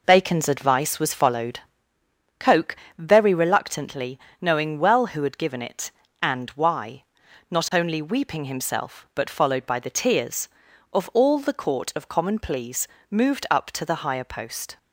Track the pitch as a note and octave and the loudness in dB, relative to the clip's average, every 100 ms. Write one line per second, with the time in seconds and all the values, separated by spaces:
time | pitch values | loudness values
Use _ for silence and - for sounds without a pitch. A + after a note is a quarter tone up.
0 | - F#3 F#3 E3+ D3+ C#3 C#3 C3 D#3 - | 8 6 6 0 0 0 2 2 0 -2
1 | D#3 - C#3 A#2+ A#2 - _ _ _ _ | -4 2 2 2 -6 -10 _ _ _ _
2 | _ _ _ _ - E3+ - - - - | _ _ _ _ 4 4 2 -12 -20 -16
3 | E3 G#3+ G#3+ F3 E3+ G3 - - C#3 C#3+ | 6 6 6 2 2 2 0 -8 -8 -8
4 | B2+ C3 - _ F3 D#3 D#3 D3+ F3+ B3 | -10 -10 -20 _ 0 0 0 0 4 4
5 | A#3 D#3 C#3 - D3+ B2+ A#2+ - - _ | 2 -2 -4 -2 -6 -4 -10 -10 -12 _
6 | _ _ D#3+ B2+ B2 C#3 D#3+ D3+ A2 C3+ | _ _ -2 -2 -6 0 0 0 -8 -14
7 | _ _ _ - _ E3+ - F3 E3+ D#3+ | _ _ _ -20 _ -2 0 0 0 -4
8 | D3+ B3 C#4 - C3+ C3 - A2+ - - | -2 -4 -4 -6 -6 -6 -4 -4 -4 -14
9 | _ - C3+ - C#3+ C3 B2+ B2+ B2+ - | _ -6 -6 0 2 2 -2 -6 -4 -2
10 | B3+ F3+ A#2+ - - _ _ _ _ G3 | 0 0 -2 -8 -10 _ _ _ _ -4
11 | F3+ A3+ C4+ D4 C#4 - - C3 - D3+ | 0 2 4 4 0 -4 -4 -4 -6 -8
12 | - - F3 G#3+ - C3+ A#2+ - - _ | -2 -2 0 -4 -4 -6 -6 -8 -8 _
13 | _ G#3 C4 C#3+ - D3 - - D#3+ E3 | _ 0 0 0 0 -2 -2 -8 -4 -2
14 | D3+ C3 B2+ - A2+ - - - _ | -2 -4 -6 -10 -10 -10 -12 -16 _